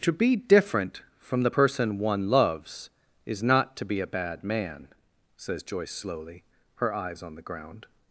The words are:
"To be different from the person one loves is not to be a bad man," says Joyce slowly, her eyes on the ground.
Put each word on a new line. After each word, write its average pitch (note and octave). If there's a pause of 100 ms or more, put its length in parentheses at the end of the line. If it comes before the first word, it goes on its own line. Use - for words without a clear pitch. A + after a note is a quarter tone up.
"To E3+
be A#3+
different F#3+ (160)
from B2
the B2
person B2
one G2+
loves F#2+ (340)
is G#2+
not C3
to A#2
be G2
a F#2
bad F2
man," F2+ (480)
says F2
Joyce F2
slowly, E2+ (300)
her A2
eyes F2+
on D#2+
the E2
ground. E2+ (240)